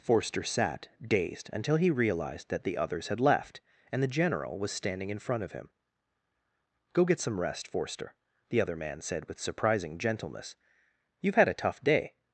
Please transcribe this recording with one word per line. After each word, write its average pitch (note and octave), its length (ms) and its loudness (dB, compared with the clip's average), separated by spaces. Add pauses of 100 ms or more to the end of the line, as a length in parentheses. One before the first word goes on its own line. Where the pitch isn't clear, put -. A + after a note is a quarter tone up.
Forster G#2 400 2
sat, F2+ 480 -2 (100)
dazed, G#2+ 540 0
until B2 220 0
he E3+ 160 4
realized E2+ 580 0
that E2+ 140 -2
the G2 120 -2
others D#2+ 340 -2
had G#2+ 100 -2
left, - 420 2 (300)
and B2+ 100 0
the C3+ 60 2
general B2 500 -2
was G2+ 140 -2
standing F#2+ 400 -4
in G#2 80 -4
front A#2 240 -2
of E2+ 80 -8
him. B1 180 -10 (1200)
"Go F3+ 120 6
get F3 140 2
some G#2+ 200 -2
rest, E2 280 -2
Forster," - 480 -6 (340)
the A#2 100 2
other F2 160 0
man D#2 280 -6
said D#2+ 260 -6
with D#2+ 100 -10
surprising F2 600 0
gentleness. F#2+ 580 -4 (640)
"You've G3+ 140 0
had F#3 160 6
a F2 40 -2
tough - 280 -2
day." - 320 2 (200)